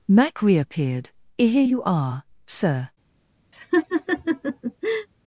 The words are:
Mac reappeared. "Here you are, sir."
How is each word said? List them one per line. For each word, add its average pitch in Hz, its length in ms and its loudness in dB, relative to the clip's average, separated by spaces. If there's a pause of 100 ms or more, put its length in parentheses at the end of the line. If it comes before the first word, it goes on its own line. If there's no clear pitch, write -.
Mac 247 340 4
reappeared. 143 720 0 (260)
"Here 240 260 2
you 254 220 0
are, 139 400 -2 (220)
sir." 131 440 -2 (2500)